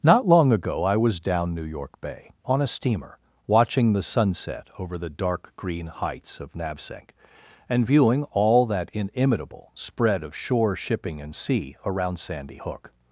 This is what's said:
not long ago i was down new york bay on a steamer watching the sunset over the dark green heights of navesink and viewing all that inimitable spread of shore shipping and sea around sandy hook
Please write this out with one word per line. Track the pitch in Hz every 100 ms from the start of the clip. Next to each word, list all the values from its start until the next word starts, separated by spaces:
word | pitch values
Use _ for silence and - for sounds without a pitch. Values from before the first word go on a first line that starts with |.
not | 147 226
long | 214 170 139
ago | 107 85 76
i | 90 107
was | 117 90
down | 95 90 87
new | 85
york | 78 78 69 _
bay | 76 - - _
on | - 135
a |
steamer | 139 - 139 101 - - _ _
watching | - 107 120 - 117
the | 101
sunset | - - 104 90 - 65 - -
over | 92 87
the | 82
dark | 78 92 87 -
green | - 95 85
heights | 82 - 85 69 - -
of | 71
navesink | 82 80 76 - - _ _ _ - - _ _
and | 123
viewing | 117 147 117 131 147
all | 101 107 120 120
that | 98 87
inimitable | 107 98 - 135 101 69 - -
spread | - - - 113 95
of | 78
shore | - - 123 110
shipping | 92 - 113 90 76
and | 76 78
sea | - 123 69 -
around | 104 95 90 90
sandy | - 78 69 69
hook | - 71 - _ _